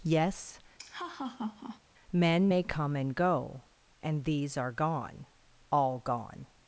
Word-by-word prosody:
Yes, 165 +2 +1 1.5
men 175 +2 +6
may 180 -2 +5
come 150 -4 -2
and 135 -1 -2
go; 170 -7 +1 0.4
and 155 -2 -1
these 145 -1 -1
are 125 -2 -2
gone, 155 +4 -2 0.4
All 130 -3 +3
gone. 120 -2 -5
150 Hz, 110 wpm, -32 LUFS, 135-165 Hz, 1.5 s, men